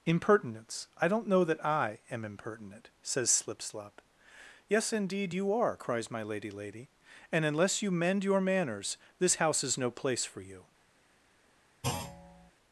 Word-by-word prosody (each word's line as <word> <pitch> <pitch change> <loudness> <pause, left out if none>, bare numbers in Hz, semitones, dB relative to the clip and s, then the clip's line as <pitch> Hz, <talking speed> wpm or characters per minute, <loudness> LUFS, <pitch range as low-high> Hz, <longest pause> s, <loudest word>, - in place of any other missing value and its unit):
"Impertinence! 165 - +2
I 160 - +3
don't 215 +4 0
know 185 -2 +5
that 160 -2 -1
I 150 -8 0
am 120 -4 -7
impertinent," 105 0 -13
says - - 0
Slipslop. 105 -1 +1 0.7
"Yes, 210 +2 +2
indeed 195 -3 -2
you 195 +2 0
are," 220 0 +1
cries 115 -3 -4
my 115 -2 -6
lady 105 0 -7
lady, 105 +6 -13 0.4
"and, 160 -1 +3
unless 165 +8 +3
you 200 -3 -1
mend 180 +3 +1
your 195 0 +3
manners, 180 - 0 0.2
this 180 0 +5
house 155 -3 +3
is 130 -4 +1
no 125 -3 -1
place 120 0 -1
for - - -9
you." 95 -1 -18
150 Hz, 145 wpm, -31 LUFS, -, 0.7 s, know